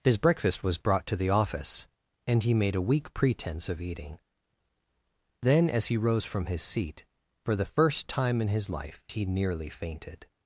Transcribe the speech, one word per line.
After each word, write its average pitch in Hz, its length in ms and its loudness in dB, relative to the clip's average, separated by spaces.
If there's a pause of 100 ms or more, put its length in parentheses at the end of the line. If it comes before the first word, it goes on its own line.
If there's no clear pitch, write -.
His 120 140 4
breakfast 131 460 2
was 92 160 0
brought 95 280 0
to - 80 -2
the 92 140 0
office, 98 560 0 (400)
and 120 160 2
he 117 140 2
made 101 180 2
a 92 80 0
weak 135 320 0
pretense 85 560 -2
of 85 100 -4
eating. 80 380 -8 (1300)
Then, 156 260 4
as 117 180 2
he 117 100 0
rose 113 280 2
from 92 220 -4
his 87 160 -2
seat, - 420 -4 (400)
for 110 100 0
the 98 140 -2
first - 380 2
time 123 340 0
in 110 60 0
his 101 200 0
life 71 400 -8
he 104 200 -4
nearly 92 420 -2
fainted. 82 560 -10 (200)